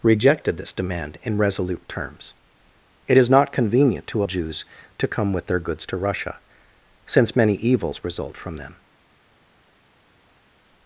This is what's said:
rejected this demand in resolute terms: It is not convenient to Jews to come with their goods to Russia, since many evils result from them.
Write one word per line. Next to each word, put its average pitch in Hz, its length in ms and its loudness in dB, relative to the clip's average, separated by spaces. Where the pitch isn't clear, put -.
rejected 113 540 4
this - 160 -10
demand 85 500 -6
in 107 140 -2
resolute 95 500 -2
terms: - 460 -10
It 123 100 6
is 123 120 6
not 135 220 6
convenient 117 560 2
to 107 160 -2
Jews 85 420 -4
to - 100 0
come 101 240 -2
with 90 140 -4
their 90 120 0
goods 82 280 -4
to 95 100 -6
Russia, 95 420 -4
since 120 280 4
many 107 200 4
evils 101 500 -2
result 80 320 -8
from 87 180 -12
them. 73 220 -14